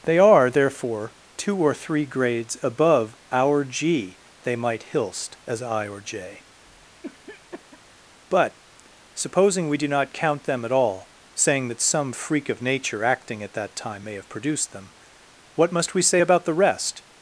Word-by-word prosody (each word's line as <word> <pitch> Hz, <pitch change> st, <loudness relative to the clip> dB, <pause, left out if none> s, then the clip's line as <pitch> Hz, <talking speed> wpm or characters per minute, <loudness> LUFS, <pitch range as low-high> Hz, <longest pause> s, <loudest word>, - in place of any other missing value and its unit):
They 165 Hz, +1 st, +2 dB
are, 190 Hz, -10 st, +9 dB
therefore, 125 Hz, -5 st, -1 dB, 0.2 s
two 200 Hz, -1 st, -2 dB
or 150 Hz, -5 st, +3 dB
three 150 Hz, 0 st, -3 dB
grades 120 Hz, -3 st, -2 dB
above 120 Hz, -4 st, +2 dB, 0.2 s
our 140 Hz, +3 st, +3 dB
G 130 Hz, -, -2 dB, 0.2 s
they 125 Hz, -1 st, -2 dB
might 120 Hz, -2 st, -3 dB
hilst -, -, -5 dB
as 115 Hz, -, -6 dB
I 110 Hz, -4 st, -4 dB
or 100 Hz, 0 st, -13 dB
J. 105 Hz, -, -12 dB, 1.8 s
But, -, -, +2 dB, 0.6 s
supposing 185 Hz, -3 st, +2 dB
we 145 Hz, 0 st, 0 dB
do 150 Hz, 0 st, -2 dB
not 140 Hz, -1 st, -1 dB
count 150 Hz, -4 st, -1 dB
them 125 Hz, -3 st, -3 dB
at 115 Hz, -, -6 dB
all, 125 Hz, -8 st, 0 dB, 0.2 s
saying 135 Hz, -5 st, +3 dB
that 115 Hz, -1 st, -9 dB
some 145 Hz, -5 st, +2 dB
freak 150 Hz, +4 st, -3 dB
of -, -, -4 dB
nature 130 Hz, -3 st, -2 dB
acting 120 Hz, -3 st, -1 dB
at 100 Hz, -1 st, -12 dB
that 105 Hz, -3 st, -7 dB
time 100 Hz, -1 st, -9 dB
may 105 Hz, 0 st, -11 dB
have 95 Hz, -, -14 dB
produced 150 Hz, +1 st, -3 dB
them, 95 Hz, -1 st, -18 dB, 0.6 s
what 165 Hz, +3 st, +3 dB
must 170 Hz, -1 st, -1 dB
we 185 Hz, -, +2 dB
say 180 Hz, 0 st, +6 dB
about 175 Hz, 0 st, +4 dB
the 165 Hz, -, 0 dB
rest 195 Hz, +4 st, +1 dB
130 Hz, 165 wpm, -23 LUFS, 115-155 Hz, 1.8 s, are